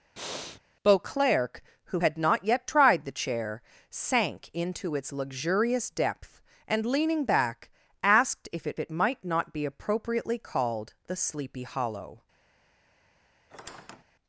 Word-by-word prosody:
Beauclerc, 200 - +3 0.2
who 180 - -3
had 160 -2 +2
not 160 +3 +2
yet 245 +3 +2
tried 275 - +6
the 135 - -7
chair, 115 -2 -4 0.3
sank - - -1
into 170 -1 -4
its 140 0 -4
luxurious 175 - 0
depth, - - -3 0.3
and 220 0 0
leaning 300 +4 +1
back, 120 - +1 0.3
asked 215 +6 +5
if 170 -3 -7
it - - -5
it - - -5
might 200 +9 0
not 165 -2 -1
be 150 -1 -4
appropriately 230 - -2
called 115 - -3
the 185 - -5
"Sleepy 140 -7 -4
hollow." 120 -5 -6
170 Hz, 120 wpm, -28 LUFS, 135-230 Hz, 0.3 s, tried